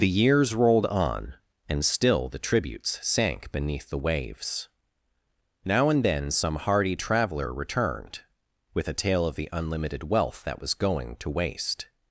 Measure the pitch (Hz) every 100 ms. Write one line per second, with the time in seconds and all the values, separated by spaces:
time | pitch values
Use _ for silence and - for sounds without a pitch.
0 | 95 92 120 143 131 110 120 113 101 101
1 | 76 53 55 - _ _ - 73 73 -
2 | 123 87 64 - - 113 76 55 - -
3 | - - 107 55 - 73 73 73 - 71
4 | 78 78 58 52 - - - _ _ _
5 | _ _ _ _ _ _ 95 107 147 151
6 | 113 73 71 - 82 78 - 101 95 90
7 | - 110 110 76 64 64 73 123 101 55
8 | 50 - _ _ _ _ _ 92 82 76
9 | 98 92 82 - 76 85 82 80 78 71
10 | 76 107 67 - - - - - 98 80
11 | 60 58 82 73 87 - - - - _
12 | _